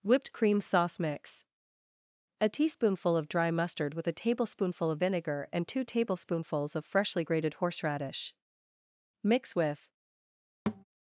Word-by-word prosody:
WHIPPED 250 +7 +4
CREAM 205 -2 +3
SAUCE 175 -3 +2
Mix 155 -4 -4 1.0
a 215 - +6
teaspoonful 215 - +2
of 155 -2 0
dry 170 -1 +2
mustard 165 -3 -1
with 165 +1 -6
a 170 - +2
tablespoonful 200 -5 0
of 155 -2 -2
vinegar 165 -6 -1
and 170 0 -1
two 265 0 -1
tablespoonfuls 170 -10 -1
of 155 -2 -4
freshly 195 -4 +1
grated 155 -1 0
horseradish. 150 -6 -2 0.9
Mix 235 +1 +2
with 150 -4 0
170 Hz, 125 wpm, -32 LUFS, 160-205 Hz, 1.0 s, a